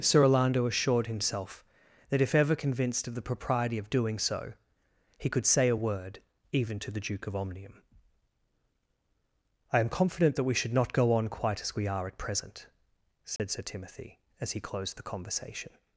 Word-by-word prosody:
Sir 150 -2 +8
Orlando 130 -2 +5
assured 120 0 +2
himself 105 -3 -3 0.4
that 140 0 +2
if 135 - +2
ever 150 +1 +6
convinced 130 -4 -1
of 120 -1 -8
the 120 - -8
propriety 120 -2 -1
of 105 0 -8
doing 110 -4 0
so, - - -2 0.6
he - - -2
could - - -1
say 130 -2 +7
a 120 - +3
word 100 -4 -4 0.3
even 115 -6 0
to - - -7
the 105 +1 -5
Duke 100 -1 -6
of 105 - -6
Omnium. 95 0 -8 1.9
"I 120 - +6
am 115 - +1
confident 170 0 +2
that 135 - 0
we 130 - +2
should 115 +1 0
not 125 -2 +2
go 120 -2 +4
on 110 -1 +2
quite 110 -2 -2
as - - -3
we 105 -1 -2
are 95 -1 -3
at 95 0 -11
present," 100 -1 -5 0.6
said - - -5
Sir - - -2
Timothy - - -12 0.2
as - - -3
he - - -6
closed 95 -1 -6
the - - -12
conversation. 95 -3 -6
115 Hz, 180 wpm, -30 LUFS, 100-130 Hz, 1.9 s, Sir